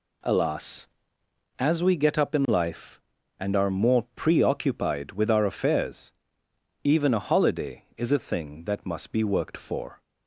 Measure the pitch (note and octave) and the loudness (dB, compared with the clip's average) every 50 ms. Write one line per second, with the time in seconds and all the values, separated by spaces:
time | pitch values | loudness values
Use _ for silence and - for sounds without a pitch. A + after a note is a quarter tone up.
0 | _ _ _ _ - B2 A2 F#2 E2 D#2 D2+ D#2 - - - - - _ _ _ | _ _ _ _ -2 2 2 2 2 0 -2 -6 -8 -8 -8 -10 -12 _ _ _
1 | _ _ _ _ _ _ _ _ _ _ _ - B2 D3 E3+ D#3+ F3 F#3 F#3 D3+ | _ _ _ _ _ _ _ _ _ _ _ -2 0 0 2 2 2 2 2 4
2 | C#3+ D3+ - D#3 D3 - - C#3+ C#3 B2+ G#2+ F2+ E2+ E2+ E2 - - - - _ | 2 2 2 2 -2 0 2 0 2 2 2 2 2 0 -4 -8 -16 -20 -20 _
3 | _ _ _ _ _ _ _ _ G2 G2+ G2 G2 G2 G2 F#2+ F#2+ G#2 A#2+ B2+ B2 | _ _ _ _ _ _ _ _ -4 -2 0 0 0 0 0 2 2 4 2 2
4 | - _ _ - - D#3+ F3 D3+ G#2+ G#2+ C#3+ - - C#3+ A#2+ - F#2+ E2 D2 C#2+ | 0 _ _ -2 0 2 4 4 4 4 2 0 -2 -4 -4 -2 -4 -2 -2 -4
5 | C#2+ C#2+ F2 F#2+ G#2+ G#2+ A2 G#2+ G#2+ G2 - - - C#3+ D#3+ A2+ D2+ C2 - - | -6 -8 -2 -2 0 2 2 2 2 0 -2 -2 -2 0 0 0 -2 -4 -8 -12
6 | - - _ _ _ _ _ _ _ _ _ _ _ _ _ _ _ C#3+ D3+ D#3 | -16 -16 _ _ _ _ _ _ _ _ _ _ _ _ _ _ _ 2 2 2
7 | C#3+ C#3 A#2+ G#2 - - D#3 F#3+ F#3+ B2 F2+ D#2+ D2+ C#2 B1+ - _ _ _ - | 2 2 0 0 0 0 2 2 2 2 0 -2 -6 -8 -10 -14 _ _ _ -8
8 | A#2+ A2+ C#3+ C3+ - - A2 F2 D#2 D2 D2 D#2 E2+ G#2 G#2 - _ F#2 E2 E2 | 0 0 0 0 0 -4 -4 -4 -4 -6 -12 -10 -6 -6 -6 -6 _ -8 -8 -8
9 | - - - A2 A2 G#2 G2 F2+ D#2+ - - - - - F2 C#2 A#1+ B1+ - _ | -8 -4 -2 -2 0 0 0 -2 -2 -4 -10 -18 -10 -8 -6 -6 -6 -10 -14 _
10 | _ _ _ _ _ | _ _ _ _ _